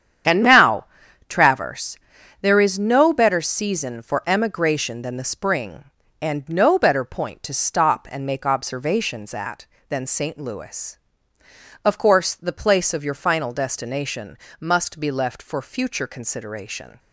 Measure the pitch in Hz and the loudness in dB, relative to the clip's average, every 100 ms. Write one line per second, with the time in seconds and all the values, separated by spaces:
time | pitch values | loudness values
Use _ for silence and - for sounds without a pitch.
0 | _ _ 165 175 240 254 139 104 - _ | _ _ 0 4 8 8 8 2 -8 _
1 | - _ _ - 147 131 69 - - - | -20 _ _ 4 4 4 -4 -8 -12 -12
2 | _ _ - _ 196 202 202 190 208 247 | _ _ -20 _ 4 4 4 0 2 6
3 | 320 311 220 180 - - 208 180 131 117 | 6 6 4 2 -2 -4 -2 -4 -4 -10
4 | - 143 - 196 226 180 160 151 - 117 | -4 -4 0 0 0 0 0 0 -4 -6
5 | 123 127 131 - 196 165 104 80 - _ | -8 -6 -8 -4 -2 -2 -4 -12 -20 _
6 | _ _ 156 147 135 170 247 370 180 139 | _ _ -6 -6 -4 2 4 6 4 2
7 | 123 - 131 - - 135 - 175 156 120 | -4 -6 -8 -8 -8 -4 -2 2 2 2
8 | - 139 135 135 139 135 - 127 147 220 | -4 -8 -4 -2 0 -2 -2 -4 -2 -2
9 | - 117 104 110 104 - - _ _ 139 | -2 -8 -10 -8 -8 -10 -20 _ _ -6
10 | 131 - 151 - 135 101 - - - - | -4 -4 -4 -6 -8 -8 -10 -12 -12 -14
11 | _ _ _ _ _ - - - 208 - | _ _ _ _ _ -20 -20 -2 -2 2
12 | 220 185 180 - 175 - 214 190 175 156 | 4 4 2 -6 -8 -4 2 2 2 -4
13 | 143 139 180 160 127 123 135 - 117 135 | -6 -4 -2 0 -2 -4 -4 -6 -6 -6
14 | 143 123 98 - - - 160 175 - 160 | -6 -8 -12 -16 -20 -12 0 0 0 -6
15 | 147 131 131 - - 147 - - 254 - | -4 -2 -4 -6 -8 -8 -6 -6 -6 -4
16 | 131 - 117 120 110 107 101 - 62 - | -8 -8 -8 -8 -8 -12 -10 -14 -14 -20
17 | _ | _